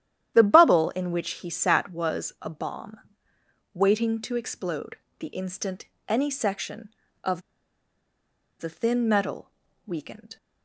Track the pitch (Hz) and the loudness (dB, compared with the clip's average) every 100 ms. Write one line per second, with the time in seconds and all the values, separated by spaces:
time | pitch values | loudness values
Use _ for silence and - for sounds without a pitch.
0 | _ _ _ 233 208 311 320 175 160 185 | _ _ _ 4 8 8 8 6 2 -2
1 | 180 170 170 - 175 - 190 156 - 170 | -4 -4 -4 -10 -10 -4 2 2 0 -4
2 | 165 - 165 _ - 151 156 - - - | -4 -4 -8 _ -12 -8 -8 -8 -14 -18
3 | _ _ _ _ _ _ _ 170 196 214 | _ _ _ _ _ _ _ 0 2 2
4 | 226 226 220 240 233 - 180 151 - - | 0 -2 -4 -6 -6 -8 -6 -6 -8 -16
5 | _ _ - - 185 - 196 185 - _ | _ _ -10 -6 -8 -6 -6 -6 -14 _
6 | - 240 285 - 214 196 - - - _ | -4 -2 -2 -2 -2 -2 -10 -12 -16 _
7 | _ _ - 175 _ _ _ _ _ _ | _ _ -6 -6 _ _ _ _ _ _
8 | _ _ _ _ _ _ 165 - 233 240 | _ _ _ _ _ _ -10 -2 0 2
9 | 226 208 180 - - _ _ _ - 165 | 2 2 0 -8 -14 _ _ _ -8 -8
10 | - - - - _ _ | -8 -18 -18 -20 _ _